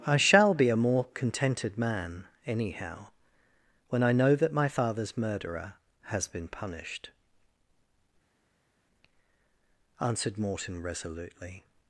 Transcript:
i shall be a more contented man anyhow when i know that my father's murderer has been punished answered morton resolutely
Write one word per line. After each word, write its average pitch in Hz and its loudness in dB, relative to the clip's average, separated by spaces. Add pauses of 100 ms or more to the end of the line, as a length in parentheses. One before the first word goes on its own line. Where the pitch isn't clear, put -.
i 147 4
shall 202 8
be 135 6
a 117 2
more 123 2
contented 117 -2
man 92 -4 (220)
anyhow 101 -6 (800)
when 123 0
i 120 4
know 131 6
that 151 0
my 147 2
father's 113 -2
murderer 95 -6 (300)
has 101 -4
been 85 -10
punished - -12 (2750)
answered 113 -4
morton 95 -6
resolutely 87 -10 (240)